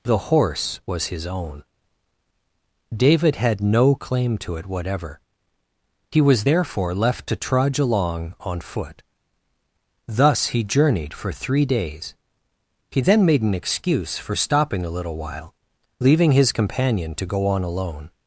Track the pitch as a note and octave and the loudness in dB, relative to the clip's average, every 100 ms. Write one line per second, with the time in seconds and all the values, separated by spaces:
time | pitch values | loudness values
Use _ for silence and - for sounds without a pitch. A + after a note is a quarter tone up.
0 | A#2+ G#2+ - D#3+ F#2+ D2 - - - F2 | 0 0 2 2 2 -2 -8 -8 -8 -6
1 | - E2 E2 F#2 E2 D2 - _ _ _ | -6 -6 -6 -6 -6 -10 -18 _ _ _
2 | _ _ _ _ _ _ _ _ _ A2 | _ _ _ _ _ _ _ _ _ 2
3 | B2+ D#3+ E3 - A#2+ G#2 G2+ A2+ C3+ C#3 | 4 6 2 2 -2 0 2 4 4 2
4 | - B2+ B2 A2 - E2 F#2+ F#2 F2 F#2+ | -2 -2 -2 -4 -4 -8 -6 -6 -4 -6
5 | E2+ D2 _ _ _ _ _ _ _ _ | -6 -12 _ _ _ _ _ _ _ _
6 | _ D#3 C#3+ A#2+ G#2+ E3+ F3 - F2+ F#2 | _ 2 4 4 4 0 0 -2 -2 0
7 | A#2 - - A2 - B2+ C3+ C#3 C3+ G#2+ | 0 -2 -6 -6 0 0 2 0 0 2
8 | F2 E2 E2+ - F#2+ F2 - - D#2+ - | 0 -2 -8 -8 -6 -6 -6 -8 -8 -12
9 | _ _ _ _ _ _ _ _ _ _ | _ _ _ _ _ _ _ _ _ _
10 | - G#2+ D3 B2 - A#2+ G#2 C3+ D3+ G2 | -6 2 4 2 -2 -2 0 2 2 2
11 | D2 - G2+ - - C#3 C#3 B2 D#2+ D#2 | -4 -8 -8 -8 -2 0 2 0 -2 -8
12 | - _ _ _ _ _ _ _ _ C#3 | -16 _ _ _ _ _ _ _ _ -2
13 | B2+ G#3+ F3+ C#3+ G#2+ F#2 - - F3+ C3+ | 2 4 4 4 2 -2 -4 -4 -2 -2
14 | E2 - - G2+ - C#3+ D3 F#2+ F2 F2 | -4 -10 -6 -4 0 0 0 -2 -4 -4
15 | E2+ D#2+ C#2+ C#2 D#2 _ _ _ _ _ | -6 -6 -8 -10 -14 _ _ _ _ _
16 | B2+ D#3+ E3 C3+ C3+ - G#2 - C3 G#2 | 2 4 6 6 4 2 0 0 0 0
17 | D#2+ D#2+ F2 G2 G2 G2 F2 F2+ F#2 D2 | -2 -6 -4 -2 0 0 -2 -4 -4 -8
18 | D2+ _ | -12 _